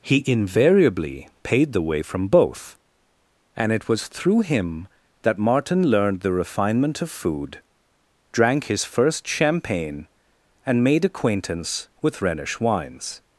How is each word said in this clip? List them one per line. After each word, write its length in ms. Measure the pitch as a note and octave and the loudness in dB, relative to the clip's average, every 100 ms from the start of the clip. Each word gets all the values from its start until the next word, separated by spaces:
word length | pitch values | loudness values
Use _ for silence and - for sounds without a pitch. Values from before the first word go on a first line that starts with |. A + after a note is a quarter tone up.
He 220 | - C3+ | 2 0
invariably 1040 | C3+ A#2+ G2 G#2+ D3 G3 D3+ F#2 D2+ C2+ - _ | 2 0 2 4 4 6 4 2 -6 -8 -16 _
paid 280 | - A#2+ D3+ | 0 2 2
the 100 | G#2 | 0
way 200 | D#2+ D2+ | 0 -2
from 260 | - F#2 F#2+ | -2 -4 4
both, 500 | F3 F#2 - - - _ _ _ _ _ _ _ - | 4 4 -2 -18 -20 _ _ _ _ _ _ _ -4
and 160 | A2 | -2
it 160 | A2 - | -2 0
was 200 | A2+ - | -2 -4
through 320 | - F3 A3+ | -4 0 2
him 480 | F#3 C3 F2 E2 F2+ _ _ _ | 2 -2 -2 -8 -12 _ _ _
that 160 | A2 G#2 | -2 0
Martin 480 | G#2+ C3 C#3 F3+ E3+ | 2 2 2 0 4
learned 360 | G#2 G2+ F#2+ | 4 2 0
the 100 | G2 | 0
refinement 720 | F2+ E2+ - G2+ A#2 C#3+ D3 | 0 -2 -2 0 0 0 -2
of 80 | E3+ | -8
food, 500 | - F2+ D2 C#2 - _ _ _ _ _ _ _ | -4 -4 -4 -8 -12 _ _ _ _ _ _ _
drank 320 | - A2+ C#3+ | 2 2 2
his 200 | - G#2 | -2 -4
first 440 | - - C#3 - - | -2 0 0 0 -8
champagne, 800 | - D3+ E3+ - F2+ D#2 D2 D#2 _ _ _ _ _ - | 0 0 0 -2 -4 -4 -10 -14 _ _ _ _ _ -2
and 160 | A#2+ | 2
made 220 | B2 D#3 | 4 2
acquaintance 840 | F#3 - B2 G2+ - E2+ D#2+ - - _ | 0 0 -2 -2 -4 -6 -6 -10 -12 _
with 220 | - - | -4 -2
Rhenish 380 | F#2+ D#2 C#2 - | -2 -2 -8 -4
wines. 600 | A2+ G2 C2+ B1+ - - _ | -2 -2 -4 -12 -14 -14 _